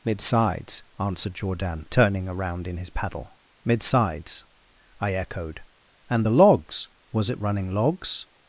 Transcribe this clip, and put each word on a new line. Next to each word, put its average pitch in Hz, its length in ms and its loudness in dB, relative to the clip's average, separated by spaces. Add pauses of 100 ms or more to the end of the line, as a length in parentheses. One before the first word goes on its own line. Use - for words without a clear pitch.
"'Mid 110 160 -2
sides," 98 640 0 (160)
answered 98 360 -2
Jourdan, 87 540 -4
turning 98 380 4
around 90 400 -6
in 87 100 -6
his 90 120 -8
paddle. - 420 -6 (320)
"'Mid 117 200 2
sides!" 87 640 0 (540)
I 104 140 -2
echoed; 87 480 -6 (480)
"and 113 160 2
the 110 60 2
logs? 143 580 4 (240)
Was 107 160 0
it 123 120 -4
running 101 300 -4
logs?" 117 560 -2 (240)